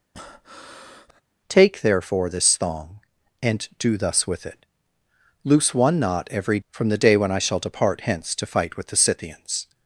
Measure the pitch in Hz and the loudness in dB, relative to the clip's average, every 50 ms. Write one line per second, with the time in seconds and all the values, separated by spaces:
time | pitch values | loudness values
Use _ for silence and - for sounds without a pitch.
0 | _ _ _ - - - - - _ - - - - - - - - - - - | _ _ _ -20 -20 -20 -20 -20 _ -20 -20 -20 -20 -20 -20 -20 -20 -20 -20 -20
1 | - _ _ _ _ _ _ _ _ _ - 196 190 202 - - - 113 101 92 | -20 _ _ _ _ _ _ _ _ _ 6 6 6 6 4 -2 0 0 0 0
2 | - - 101 92 90 87 87 90 - - - - 98 87 80 78 78 80 98 104 | -2 -2 -4 -4 -2 -4 -4 0 0 0 0 0 -2 -4 -4 -8 -12 -14 -20 -20
3 | _ _ _ _ _ _ _ _ - 117 110 104 - - _ _ - 120 110 95 | _ _ _ _ _ _ _ _ -2 -2 -2 -2 -6 -12 _ _ 0 0 0 0
4 | 104 87 85 - - - 90 - - - - _ _ _ _ _ _ _ _ _ | -2 0 0 -2 -2 -2 -6 -8 -8 -16 -16 _ _ _ _ _ _ _ _ _
5 | _ _ _ _ _ _ _ _ _ 135 147 151 - - - 127 120 143 175 170 | _ _ _ _ _ _ _ _ _ 2 2 4 4 0 2 4 4 4 4 2
6 | 123 92 90 85 - - - 104 92 - 107 104 - _ - - 117 110 107 104 | 0 0 -2 -2 -4 -4 -8 -6 -2 0 -2 -2 -2 _ -6 -4 -2 0 0 4
7 | 117 113 104 101 104 98 95 95 - - 104 90 - 104 - - 120 101 87 - | 6 6 6 6 2 0 -2 -2 -2 -2 -4 -4 -6 -8 -2 0 0 0 0 -2
8 | - 120 98 82 - - - - 104 - - 107 87 82 - - - - - - | -4 -4 -4 -4 -6 -10 -8 -8 -8 -4 -2 -2 -2 -2 -8 -12 -12 -4 0 0
9 | - - 92 - - 82 78 _ _ - - - - _ _ _ _ | 2 0 0 -4 -6 -14 -14 _ _ -10 -10 -10 -10 _ _ _ _